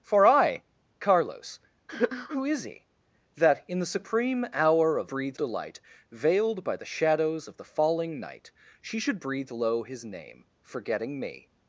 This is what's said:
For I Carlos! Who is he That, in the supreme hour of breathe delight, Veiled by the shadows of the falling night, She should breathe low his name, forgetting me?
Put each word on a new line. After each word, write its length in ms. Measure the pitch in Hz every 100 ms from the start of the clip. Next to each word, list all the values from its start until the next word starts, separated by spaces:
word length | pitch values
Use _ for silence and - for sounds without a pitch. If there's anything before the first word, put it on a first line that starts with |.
For 240 | - 208
I 400 | 202 285 165 82 _ _ _ _
Carlos! 600 | 202 180 120 - - - _ _ - - 233 247 247
Who 140 | 277
is 200 | 269 294
he 220 | 120 - _ _ _ _ _ -
That, 280 | 160 139 -
in 120 | 180
the 60 | 170
supreme 600 | 190 - 220 247 254 240
hour 460 | 135 156 165 160 139
of 140 | 92
breathe 320 | 135 135
delight, 460 | 131 139 98 78 - _ - _
Veiled 520 | 113 147 185 226 202
by 120 | 180
the 100 | 95
shadows 640 | - - 156 156 156 160 -
of 100 | -
the 60 |
falling 560 | - - 156 165 165 151
night, 320 | 80 64 - _ - _
She 180 | - 220
should 200 | 277 202
breathe 320 | 135 135 131
low 320 | 117 113 117
his 200 | 113 131
name, 420 | 113 90 67 62 _ _
forgetting 580 | _ 127 107 107 117 143
me? 320 | 101 65 _ _